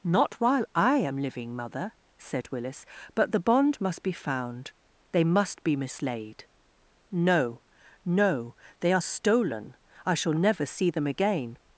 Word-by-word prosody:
"Not 180 +1 +2
while 240 0 +3
I 265 +4 +5
am 135 - -1
living, 125 -3 -5
mother," 125 - -7 0.2
said 130 -4 -7
Willis. 130 +2 -7 0.3
"But 220 - +2
the 215 - +2
bond 270 +9 +4
must 190 -3 -3
be 190 - -1
found. 130 -5 -5 0.4
They 175 -2 +4
must 180 +4 +2
be 155 -3 +2
mislaid." 125 -5 -6 0.7
"No, 170 -9 +2 0.4
no! 175 -10 +1 0.2
they 175 +1 +3
are 185 - +4
stolen. 185 - 0 0.3
I 180 - +3
shall 160 0 +1
never 175 -1 +2
see 175 +6 0
them 155 -2 -2
again." 145 - -1
165 Hz, 150 wpm, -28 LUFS, 130-195 Hz, 0.7 s, I